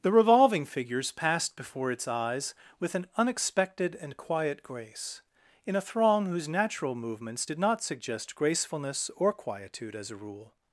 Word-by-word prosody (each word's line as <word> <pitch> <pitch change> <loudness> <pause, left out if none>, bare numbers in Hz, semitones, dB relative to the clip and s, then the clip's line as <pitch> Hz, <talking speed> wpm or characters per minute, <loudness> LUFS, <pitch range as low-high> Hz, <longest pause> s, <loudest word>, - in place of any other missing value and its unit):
The 185 - +4
revolving 225 - +8
figures 130 -1 -3
passed 165 +1 +1
before 130 -1 -5
its 125 - -4
eyes 120 +3 -2 0.2
with 175 0 -3
an 180 -1 -3
unexpected 190 -6 +1
and 145 -4 -12
quiet 160 -3 -2
grace 115 -4 -9 0.4
in 195 - -3
a 195 - +2
throng 210 +1 +4
whose 175 -4 -3
natural 190 - -1
movements 115 0 -5
did 155 +1 -5
not 225 +3 +2
suggest 120 -7 -5
gracefulness 150 -2 0
or 200 +4 +3
quietude 110 - -10
as 105 +1 -9
a 110 - -11
rule. 105 +2 -15
155 Hz, 155 wpm, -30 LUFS, 120-190 Hz, 0.4 s, revolving